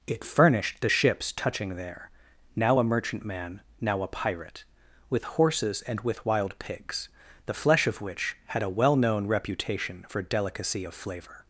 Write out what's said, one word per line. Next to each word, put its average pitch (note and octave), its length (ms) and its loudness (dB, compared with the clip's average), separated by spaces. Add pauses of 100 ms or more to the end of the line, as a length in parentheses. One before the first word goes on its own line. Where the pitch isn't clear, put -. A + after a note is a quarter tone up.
It - 160 -6
furnished C#3+ 580 4
the A#2 80 2
ships - 440 2
touching G2 440 -4
there, - 340 -10 (460)
now A#2+ 240 4
a A#2+ 60 4
merchantman, G#2 760 -2 (180)
now G2+ 240 0
a F2+ 40 -6
pirate, - 560 -6 (460)
with A#2+ 140 2
horses D#3 640 2
and A2 140 -4
with A2+ 220 -4
wild G#2 360 0
pigs, - 480 -8 (380)
the - 120 -4
flesh D3+ 300 4
of A2 120 -4
which - 360 -6 (120)
had A2+ 140 -4
a G2 80 -2
well A#2+ 240 6
known A2 320 4
reputation G2 840 -4
for G#2 140 -4
delicacy G2 600 -4
of E2 120 -10
flavour. - 560 -12